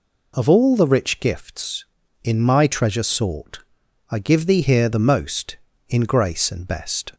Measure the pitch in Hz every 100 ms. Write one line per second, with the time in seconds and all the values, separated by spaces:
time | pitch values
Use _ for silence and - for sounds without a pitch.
0 | _ _ _ - 120 190 269 240 156 131
1 | - - 123 - - - - - - _
2 | _ _ 117 113 117 135 151 - 113 107
3 | 110 - 101 76 - - _ _ _ _
4 | _ 110 98 156 165 190 139 123 117 113
5 | 117 127 69 - - - _ _ _ 120
6 | 117 131 95 82 - 85 90 80 - -
7 | -